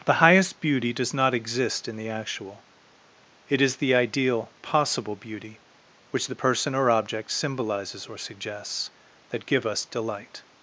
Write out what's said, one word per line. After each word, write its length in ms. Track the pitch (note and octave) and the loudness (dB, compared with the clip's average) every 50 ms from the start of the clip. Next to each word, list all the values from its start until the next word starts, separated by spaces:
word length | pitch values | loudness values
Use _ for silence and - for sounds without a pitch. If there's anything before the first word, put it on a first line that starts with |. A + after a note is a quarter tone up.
| - | 4
The 80 | - C3+ | 2 4
highest 460 | - E3 E3 F3+ F#3+ F#3+ - - _ | 6 8 8 8 8 6 2 -4 _
beauty 340 | - D3+ C#3 C3 A#2 A#2+ A#2 | 0 2 2 2 0 0 0
does 200 | C3+ B2+ - - | 0 -2 -2 0
not 220 | C#3 C3 C3 B2 | 2 2 2 2
exist 520 | A#2 A2+ A2+ A#2 B2 B2+ G#2 - - - | 0 -4 -4 -2 0 0 0 -2 -4 -6
in 80 | - A2 | -8 -8
the 140 | A2 A2 A2 | -6 -6 -6
actual. 560 | A2 A2 G#2+ - - - G2+ F#2+ G2+ - - _ _ _ _ _ _ _ _ _ _ _ _ _ _ _ _ - | -4 -6 -6 -6 -8 -8 -10 -12 -12 -16 -20 _ _ _ _ _ _ _ _ _ _ _ _ _ _ _ _ -2
It 120 | C#3+ C3 | 2 2
is 160 | C#3 C3 B2+ | 2 2 2
the 160 | - D3 C3 B2+ | 0 2 4 4
ideal, 560 | B2 B2 A2+ - C#3 C3 B2+ B2 A2+ A2+ - - _ | 4 4 2 0 0 2 2 2 0 -2 -6 -14 _
possible 560 | - - - D3+ D3 - - - G#2+ G#2+ G#2 | -6 0 2 2 2 2 -2 -4 -4 -6 -8
beauty, 440 | G2 - A2 G#2+ G2+ A2 G#2+ G#2+ - _ _ _ _ _ _ _ _ _ _ | -8 -8 -10 -10 -10 -10 -14 -16 -18 _ _ _ _ _ _ _ _ _ _
which 160 | - B2 - | -4 -4 -2
the 80 | - G#2 | -4 -6
person 380 | - - B2+ B2 - - D3 C3 | 0 2 2 2 2 -2 -2 0
or 160 | C3+ C3+ B2 | 2 4 4
object 420 | A#2 A2+ G#2 - - G#2+ A2 - | 4 4 2 0 -6 -8 -6 -4
symbolizes 760 | - - - C#3+ C3+ B2+ A#2 A2 G#2 G2+ G2 - - G2+ - | -4 -2 -2 -2 -2 -2 -2 -2 -2 -2 -4 -6 -10 -12 -12
or 100 | - A2 | -14 -12
suggests, 760 | F#2+ - - A2 G2 G#2+ G#2+ G#2 G#2 G2+ - - - - - _ _ _ - - _ _ _ | -12 -12 -12 -12 -10 -8 -8 -8 -8 -10 -8 -6 -6 -6 -8 _ _ _ -20 -20 _ _ _
that 140 | - A2+ - | -6 -6 0
give 200 | - C#3+ C3 A2 | 2 0 2 2
us 200 | A2 G#2 - - | 0 -4 -4 -6
delight. 580 | _ - B2 A2 A2+ G#2+ G2+ A2+ _ - - - _ _ _ | _ -4 -4 -2 -2 -6 -6 -10 _ -20 -20 -20 _ _ _